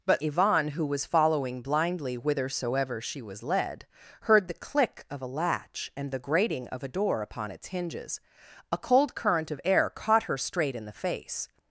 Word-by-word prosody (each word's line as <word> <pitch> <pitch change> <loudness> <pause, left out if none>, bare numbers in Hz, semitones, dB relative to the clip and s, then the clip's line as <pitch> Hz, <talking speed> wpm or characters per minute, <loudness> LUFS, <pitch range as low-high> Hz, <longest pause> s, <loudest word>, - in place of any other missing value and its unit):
But 185 -6 +4
Yvonne 155 0 +3
who 155 +1 -2
was 145 0 -1
following 150 -6 +2
blindly 150 -1 0
whithersoever 130 -2 -1
she 140 - -5
was 105 -4 -11
led - - -1 0.4
heard 215 -4 +6
the 175 - -5
click 285 - -1
of 145 - -7
a 130 - -6
latch 155 +7 -2
and 140 0 -6
the 130 - -3
grating 145 - +1
of 130 - -8
a 135 - -5
door 190 - 0
upon 105 -1 -6
its - - -12
hinges: 180 -2 -5 0.5
a - - +1
cold 275 -2 +4
current 165 -8 +1
of 145 - -5
air 190 +2 +4
caught 220 +1 +3
her - - -2
straight 140 0 -1
in 110 -2 -8
the 105 - -10
face. - - -4
150 Hz, 185 wpm, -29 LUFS, 130-180 Hz, 0.5 s, heard